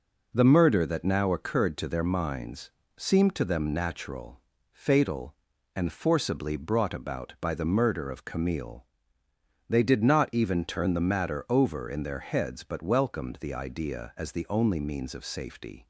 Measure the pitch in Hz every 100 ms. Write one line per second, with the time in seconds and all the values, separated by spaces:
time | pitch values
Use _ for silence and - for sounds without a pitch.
0 | _ _ _ 110 123 156 165 104 78 80
1 | 92 98 98 87 - 139 98 78 73 82
2 | 85 92 80 67 58 65 - _ _ _
3 | - 190 196 - 92 85 76 76 87 -
4 | - 65 60 - _ _ _ _ - 143
5 | 98 69 64 _ _ _ _ - 87 -
6 | 156 160 - 78 73 76 69 113 101 64
7 | 65 65 64 - 85 80 82 101 120 85
8 | 69 65 - 82 87 78 58 57 _ _
9 | _ _ _ _ _ _ _ 117 113 123
10 | 117 156 139 117 104 87 85 - 90 85
11 | 87 98 85 73 - 127 123 76 58 73
12 | 71 67 - 143 69 64 - 80 82 123
13 | 135 80 64 - 73 64 67 65 78 62
14 | 58 - 78 85 82 107 117 82 73 71
15 | 65 - - - 64 - 57 53